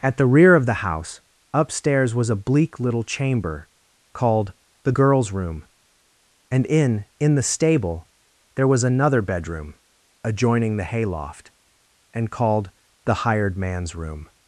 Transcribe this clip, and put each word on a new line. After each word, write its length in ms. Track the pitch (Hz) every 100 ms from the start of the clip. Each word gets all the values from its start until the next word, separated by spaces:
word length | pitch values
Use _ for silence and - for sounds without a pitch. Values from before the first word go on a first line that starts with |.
At 140 | 135 127
the 80 |
rear 300 | 131 139 180
of 100 | 170
the 160 | 123 107
house, 400 | 98 80 85 - _ _ _
upstairs 600 | 139 156 - 156 139 127
was 160 | 120 117
a 40 |
bleak 440 | 101 101 143 160 -
little 240 | 123 117
chamber, 640 | 113 - 135 123 87 76 - _ _ _ _
called 400 | - 123 110 101 - _ _
"the 100 | 135
girl's 440 | 127 135 135 110
room," 340 | 95 87 80 - _ _ _ _ _ _ _ _
and 120 | 131 110
in 380 | 156 135 107 - _
in 160 | 147
the 80 | 143
stable 640 | - - 160 156 92 82 - _ _ _ _
there 140 | - 135
was 160 | 131
another 360 | 123 127 143 131
bedroom, 540 | 98 90 80 80 76 - _ _ _ _
adjoining 540 | 117 104 120 117 113 107
the 120 | 90
hayloft, 600 | 117 107 82 71 - - _ _ _ _ _ _
and 180 | 117 113
called 400 | - 113 107 98 _ _ _ -
"the 200 | 104 117
hired 300 | 110 101 92
man's 360 | 92 90 87 82
room." 320 | 80 78 76 _